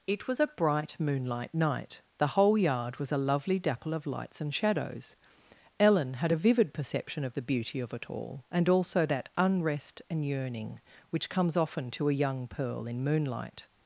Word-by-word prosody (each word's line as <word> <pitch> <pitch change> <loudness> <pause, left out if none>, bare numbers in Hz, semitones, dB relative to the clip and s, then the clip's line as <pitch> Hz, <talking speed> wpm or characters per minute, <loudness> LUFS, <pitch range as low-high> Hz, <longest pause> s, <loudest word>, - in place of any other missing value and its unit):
It 200 0 -2
was 255 +1 -1
a 300 - +5
bright 155 - 0
moonlight 130 -5 -2
night; 160 -3 -1 0.2
the 150 - +3
whole 200 +8 +5
yard 130 - +1
was 145 -1 -5
a 145 - +2
lovely 140 +7 +1
dapple 155 -2 -2
of 160 -2 -5
lights 140 +3 -6
and 150 -2 -3
shadows. 215 +7 -1 0.6
Ellen 190 -11 +6
had 165 +6 0
a - - +6
vivid 225 - +4
perception 150 +1 -4
of 130 -2 -5
the 140 - -4
beauty 125 +1 -2
of 120 -2 -6
it 120 - -8
all, 140 -1 -8
and 175 0 +2
also 180 -2 +4
that 145 -4 -2
unrest 175 -6 +1
and 160 -4 -2
yearning 130 -6 -5 0.3
which 165 - -1
comes 180 -3 +1
often 155 -6 -1
to 145 +5 0
a - - +4
young 135 -3 -1
pearl 120 -4 -5
in 120 +2 -5
moonlight. 145 -4 -2
150 Hz, 185 wpm, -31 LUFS, 130-175 Hz, 0.6 s, Ellen